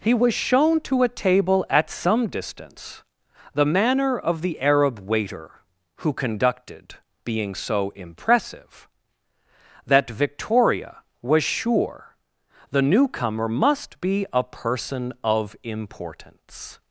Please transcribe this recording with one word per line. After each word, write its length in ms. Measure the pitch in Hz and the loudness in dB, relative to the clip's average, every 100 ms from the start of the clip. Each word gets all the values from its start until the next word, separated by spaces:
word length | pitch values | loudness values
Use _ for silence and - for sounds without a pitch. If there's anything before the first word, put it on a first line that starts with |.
He 140 | 220 | 2
was 180 | 240 240 | 2 2
shown 480 | - - 254 311 320 | 0 2 4 4 2
to 220 | - 262 | 0 2
a 60 | 247 | 2
table 540 | - 190 190 180 190 - | 2 2 2 4 2 4
at 220 | 139 - | 2 0
some 340 | - 170 233 | -2 0 0
distance, 760 | 226 98 - - 78 - - - _ _ _ _ - | 0 -4 -8 -12 -16 -16 -18 -18 _ _ _ _ -8
the 140 | 143 147 | 0 2
manner 500 | 180 226 262 269 254 | 2 2 0 0 -2
of 240 | 165 165 | -2 -2
the 180 | 175 156 | -4 0
Arab 380 | 139 147 143 113 | 2 4 2 0
waiter 640 | 95 110 98 92 80 - _ _ _ _ | -2 0 0 -8 -14 -20 _ _ _ _
who 140 | 156 | -4
conducted 840 | 135 123 107 127 - - 82 - - _ _ | -2 -4 2 0 0 -14 -18 -16 -20 _ _
being 300 | - 110 104 | -4 -4 -4
so 380 | 95 - 107 101 | -6 -4 -2 -2
impressive, 1000 | 98 87 85 - 233 - - 71 - - _ _ _ _ _ _ _ _ - | -6 -14 -6 2 2 2 -18 -20 -20 -20 _ _ _ _ _ _ _ _ -20
that 240 | - 135 135 | 2 4 4
Victoria 920 | 110 143 - - 233 208 98 80 - _ _ | -2 -4 -4 0 2 2 0 -6 -18 _ _
was 220 | 120 156 | 0 0
sure 720 | - - 233 226 87 - - _ _ _ _ _ - | 2 -4 0 0 0 -6 -20 _ _ _ _ _ -2
the 100 | 139 | 0
newcomer 680 | 135 208 277 - 120 110 113 | 4 4 2 0 -4 -2 -2
must 540 | 117 240 285 - - | 2 2 0 -6 -6
be 240 | 185 196 202 | -2 -2 0
a 100 | 127 | -2
person 720 | - - 120 123 - 131 123 - | -2 -6 -4 -4 -4 -6 -6 -4
of 320 | 113 110 104 - | 0 0 0 -8
importance. 1160 | 113 110 107 - 87 80 - _ _ - - - _ | -8 -8 -8 -10 -12 -12 -20 _ _ -18 -18 -20 _